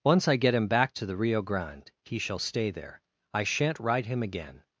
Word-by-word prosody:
Once 170 +6 +5
I 150 - +6
get 125 -1 +4
him 115 -3 +2
back 125 +5 +3
to 110 - -6
the 95 -2 -5
Rio 110 +1 +1
Grande 85 -8 -6
he - - -5
shall - - -3
stay 110 -3 -1
there. 80 -5 -14 0.3
I 105 - +2
shan't 150 +9 +1
ride 115 +1 0
him 125 0 -2
again. 80 -9 -9
110 Hz, 225 wpm, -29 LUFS, 95-125 Hz, 0.3 s, I